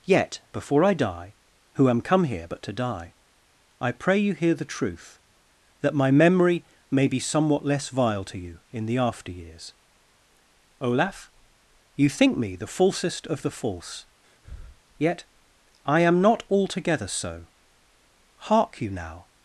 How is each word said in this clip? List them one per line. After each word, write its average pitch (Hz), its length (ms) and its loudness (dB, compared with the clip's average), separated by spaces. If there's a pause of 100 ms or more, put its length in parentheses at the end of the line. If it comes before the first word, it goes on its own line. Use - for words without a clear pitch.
Yet, 175 360 2 (120)
before 143 320 2
I 196 100 4
die, 98 400 -4 (400)
who 131 160 4
am 117 120 2
come 190 220 2
here 92 240 -4
but - 160 -10
to - 80 -10
die, 101 420 -8 (680)
I 123 120 -2
pray 190 260 0
you 202 160 0
hear 165 200 2
the 147 100 -4
truth, - 560 -8 (640)
that 143 120 0
my 135 180 2
memory 175 520 4 (260)
may 135 180 2
be 127 120 -2
somewhat 151 460 0
less 139 240 -2
vile 110 360 0
to - 120 -12
you 87 200 -14 (140)
in 110 140 -6
the 117 120 -2
after 117 340 -4
years. 82 420 -18 (1040)
Olaf, 123 500 -2 (680)
you 143 120 4
think 262 300 2
me 101 180 -4
the 101 120 -10
falsest - 580 -2
of 151 160 -6
the 143 80 -4
false, - 560 -8 (920)
yet 165 280 -2 (600)
I 151 160 2
am 170 200 4
not 214 300 4
altogether 180 580 0
so. 85 380 -8 (880)
Hark - 460 0
you 104 100 -6
now! 85 360 -12 (180)